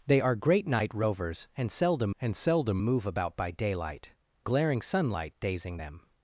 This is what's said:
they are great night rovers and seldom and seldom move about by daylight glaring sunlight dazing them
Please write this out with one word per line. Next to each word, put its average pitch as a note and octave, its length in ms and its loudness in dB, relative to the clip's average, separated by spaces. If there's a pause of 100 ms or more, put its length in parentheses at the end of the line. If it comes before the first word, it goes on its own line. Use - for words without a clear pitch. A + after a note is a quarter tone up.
they C#3 120 6
are B2+ 160 2
great F#3 320 2
night A#2 260 0
rovers G2 600 -2
and A#2+ 160 -2
seldom C3+ 480 2
and A2+ 160 -2
seldom A#2 460 2
move A2+ 240 0
about F2 320 -4
by F2 140 -4
daylight E2+ 600 -4 (280)
glaring C3+ 400 2
sunlight G#2 600 -2
dazing F#2 380 -4
them D2+ 280 -12 (180)